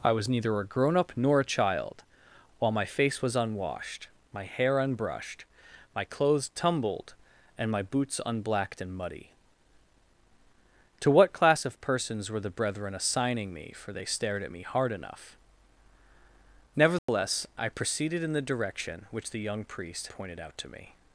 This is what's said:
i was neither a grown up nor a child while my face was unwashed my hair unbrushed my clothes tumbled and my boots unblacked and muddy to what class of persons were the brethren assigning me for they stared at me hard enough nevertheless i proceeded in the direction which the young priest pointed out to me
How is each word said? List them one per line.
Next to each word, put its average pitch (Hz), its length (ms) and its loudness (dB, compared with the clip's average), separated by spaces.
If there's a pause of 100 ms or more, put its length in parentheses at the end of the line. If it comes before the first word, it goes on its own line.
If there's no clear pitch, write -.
i 117 100 4
was 110 160 0
neither 113 300 0
a 98 60 -4
grown 139 320 2
up 180 180 2
nor 139 240 4
a 131 60 2
child 92 560 0 (560)
while 113 140 4
my 107 140 2
face 139 360 2
was 123 140 0
unwashed 107 720 -2 (260)
my 98 120 -8
hair 135 340 2
unbrushed 113 680 -2 (500)
my 98 100 -2
clothes 143 500 2
tumbled 139 580 0 (460)
and 113 100 0
my 107 140 0
boots 135 420 -2
unblacked 107 560 -2
and 92 160 -8
muddy 87 320 -8 (1700)
to 147 100 6
what 180 220 8
class 160 320 4
of - 160 -6
persons 110 500 -2
were 107 80 -2
the 101 100 -4
brethren 101 460 -2
assigning 117 580 0
me 78 220 -12
for - 160 -14
they 92 140 -8
stared 101 360 -2
at 87 120 -8
me 90 140 -12
hard 127 280 0
enough - 420 -12 (1400)
nevertheless 147 680 4 (120)
i 117 100 -2
proceeded 156 560 -2
in 160 100 -2
the 147 80 0
direction 110 720 -4
which 110 200 -6
the 113 80 -6
young 104 260 -4
priest - 420 -10
pointed 90 320 -10
out 78 180 -12
to - 100 -12
me - 280 -18 (180)